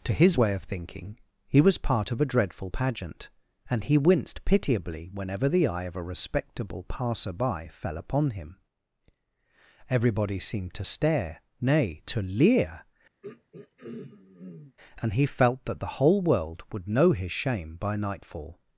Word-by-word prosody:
To - - -1
his 180 +3 +6
way 110 -5 +3
of 95 - -7
thinking, 95 +4 -11 0.3
he 140 - +6
was 195 +3 +6
part 125 -3 -1
of 120 - -4
a 145 -3 +1
dreadful 95 -6 -1
pageant, 110 -6 -6 0.4
and 115 -4 -2
he 150 - +2
winced 170 +6 +3
pitiably 90 - -1
whenever 100 +6 -3
the 180 +1 +3
eye 90 -7 -4
of 90 0 -10
a 90 - -6
respectable 90 0 -1
passer 120 -4 0
by 90 -5 -4
fell 80 - -8
upon 140 0 -2
him. 95 -1 -14 1.3
Everybody 110 -6 0
seemed 90 -2 +2
to 100 - -5
stare 140 - +2 0.2
nay, 125 - +1
to 115 - 0
leer! 150 - +2 2.1
And 115 -4 -3
he 140 +5 +3
felt 125 -1 +1
that - - -7
the - - -8
whole 165 +9 +5
world 85 - -1
would 100 -5 -10
know 140 +13 +4
his 95 - -5
shame 90 - -3
by 100 +4 -4
nightfall. 95 -5 -9
110 Hz, 150 wpm, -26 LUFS, 90-135 Hz, 2.1 s, his